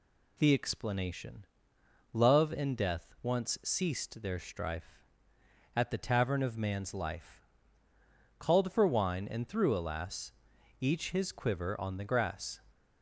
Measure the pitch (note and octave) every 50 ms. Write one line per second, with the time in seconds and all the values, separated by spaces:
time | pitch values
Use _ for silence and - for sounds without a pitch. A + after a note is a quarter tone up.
0 | _ _ _ _ _ _ _ - D3+ D3 C#3 C3+ - - - - - A2 G2 G2
1 | F#2 F2+ F2 - - G#2+ - A2 G#2 _ _ _ _ _ _ _ _ _ _ _
2 | _ _ - A2+ A#2 B2 C#3 D3+ D#3+ D3+ - - C#3+ C#3 C3 A2+ G#2 F2+ E2+ E2+
3 | - - - - - A#2+ B2 B2 A#2 - - - - - - - F#3 F3 C3+ -
4 | - - - A#2 A2 G2 F2+ F2 - - - - F2+ E2+ E2 E2+ - - - -
5 | _ _ _ _ _ _ _ _ _ _ _ _ _ _ _ A#2+ B2 - - -
6 | - - B2 A#2+ B2 A#2+ C#3 C#3 C3 B2+ A2+ A2+ A2 G#2 G2+ G2 G2 - - G2
7 | E2+ D#2+ E2 D#2+ - - - - _ _ _ _ _ _ _ _ _ _ _ _
8 | _ _ _ _ _ _ _ _ - - E3 F#3+ F#3 - - A#3 G#3 F3 B2+ A2
9 | G2 F#2 F2+ F#2 G2 - - A#2 A#2+ - - A3+ G#3+ D3+ A2 F2+ E2+ D#2+ D#2 D#2
10 | F2+ G2+ - - - - _ _ _ _ _ _ - - _ _ B2+ C3 E3 D#3+
11 | - - - F#3 G3 - - - - B2+ G2 D#2+ F2 F2+ G#2+ - F#2+ F#2+ F#2+ F#2
12 | G2+ G#2 B2+ A#2+ A2 F2 - - - - - - - - _ _ _ _ _ _